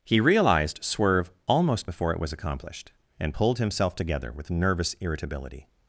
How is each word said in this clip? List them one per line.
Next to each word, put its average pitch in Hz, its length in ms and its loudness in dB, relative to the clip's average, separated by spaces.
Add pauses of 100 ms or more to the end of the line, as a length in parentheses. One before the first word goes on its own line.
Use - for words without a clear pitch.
He 113 160 2
realized 113 640 4
swerve 95 480 2 (160)
almost 143 400 2
before 85 280 -4
it 85 80 -4
was 78 120 -4
accomplished, - 600 -10 (260)
and 78 160 -4
pulled 117 260 2
himself 104 360 0
together 69 380 -4
with 71 180 -12
nervous 87 500 0
irritability. 71 680 -8 (200)